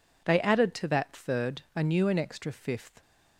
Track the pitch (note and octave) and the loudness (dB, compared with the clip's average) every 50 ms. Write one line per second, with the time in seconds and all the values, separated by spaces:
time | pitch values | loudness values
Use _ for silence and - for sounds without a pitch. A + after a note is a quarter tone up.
0 | _ _ _ _ _ - E3+ F3 - G3+ A3 A3+ A#3 F#3+ - - - D#3 D3+ C#3 | _ _ _ _ _ 2 2 2 4 2 4 4 2 0 0 -6 -4 0 0 0
1 | - _ - - - - C3 A#2+ A#2+ B2+ C3+ - - _ _ E3 D#3 D#3 D#3+ F3+ | 0 _ -12 -12 -6 -4 -2 -2 -2 -4 -6 -8 -16 _ _ -2 0 0 2 2
2 | F#3+ G3 G3 E3+ D3 - - - - D#3 B2+ - - - B2+ A#2+ - - _ - | 2 2 0 0 -2 -4 -10 -10 -10 -10 -10 -8 -6 -6 -6 -6 -8 -16 _ -20
3 | _ _ _ _ _ _ _ | _ _ _ _ _ _ _